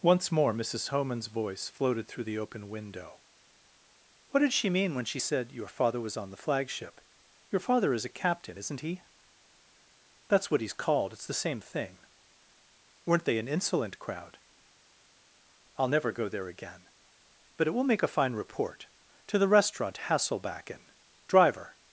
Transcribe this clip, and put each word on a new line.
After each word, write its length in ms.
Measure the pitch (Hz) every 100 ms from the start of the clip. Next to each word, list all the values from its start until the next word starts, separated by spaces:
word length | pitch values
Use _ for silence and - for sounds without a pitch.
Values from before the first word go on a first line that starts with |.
Once 280 | 170 180 -
more 200 | 156 139
Missus 360 | 110 113 117 -
Homan's 400 | 139 135 120 107
voice 420 | 113 107 95 -
floated 380 | - 131 113 107
through 160 | -
the 160 | 110 107
open 300 | 107 110 101
window: 500 | 107 107 92 85 - _ _ _ _ _ _ _ _ _ _ _
"What 100 | 269
did 120 | 285
she 160 | - 196
mean 280 | 180 196
when 100 | 135
she 140 | 117 135
said 340 | - 143 117
your 160 | 117 101
father 320 | - 123 123
was 180 | 113 117
on 140 | 98
the 60 | 95
flagship? 640 | - 135 131 - - - _ _ _ _ _
Your 80 | 190
father 340 | - 254 180
is 120 | 120
a 100 | 107
captain, 440 | - 180 175 - 92
isn't 260 | - 143
he?" 180 | 156 180 - _ _ _ _ _ _ _ _ _ _ _ _
"That's 220 | 196 -
what 100 | 147
he's 140 | 110
called. 400 | - - 143 95
It's 120 | - -
the 60 |
same 300 | - 170 120
thing. 380 | - 160 98 90 - _ _ _ _ _ _ _ _ _ -
Weren't 180 | 170
they 140 | 156 113
an 100 | 117
insolent 500 | 156 - 165 107 -
crowd? 400 | - 90 87 - _ _ _ _ _ _ _ _ _ _ _ _ _ -
I'll 100 | 131
never 240 | 147 127
go 160 | 104 104
there 220 | 101 92
again. 400 | 90 90 90 - _ _ _ _ _ _
But 140 | - 160
it 20 |
will 140 | 226
make 180 | 269 220
a 140 | 151 -
fine 160 | 131
report. 540 | 113 98 - 98 - - _ _ _ -
To 120 | 202
the 80 | 196
restaurant 500 | 208 - - 104 - -
Hasselbacken, 800 | 151 - 104 98 85 - 85 - _ _ _ -
driver!" 480 | 185 165 98 87 - _